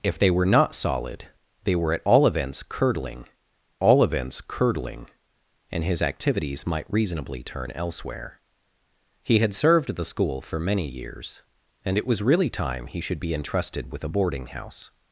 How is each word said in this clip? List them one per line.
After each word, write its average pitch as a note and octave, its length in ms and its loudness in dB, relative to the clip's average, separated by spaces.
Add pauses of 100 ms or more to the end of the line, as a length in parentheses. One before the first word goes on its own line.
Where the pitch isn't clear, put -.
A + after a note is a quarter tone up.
If G2+ 140 -2
they G2 140 4
were F2+ 140 2
not A#2+ 280 4
solid, B1 540 -2 (360)
they F#2 120 2
were E2 180 2
at - 120 -2
all B2+ 200 6
events D2+ 380 0
curdling C2 640 -4 (540)
all B2 220 6
events C#2+ 400 0
curdling, B1+ 680 -2 (600)
and E2 140 -2
his F2 160 2
activities D2+ 640 -2
might D#2+ 260 -4
reasonably D#2+ 520 -2
turn B1+ 320 -8
elsewhere. C#2 680 -6 (840)
He A2 160 4
had G#2+ 140 2
served D3+ 420 4
the E2+ 100 -4
school C#2+ 360 0
for - 180 -6
many F2+ 300 0
years, A#1 540 -8 (420)
and F#2+ 120 2
it G#2+ 100 0
was G#2 160 0
really D#3 260 4
time B1+ 380 -4
he - 140 -6
should E2+ 180 -4
be E2 160 -2
entrusted D2+ 560 -4
with D2 120 -8
a D2+ 60 -4
boarding D2+ 400 -2
house. A1 440 -4 (200)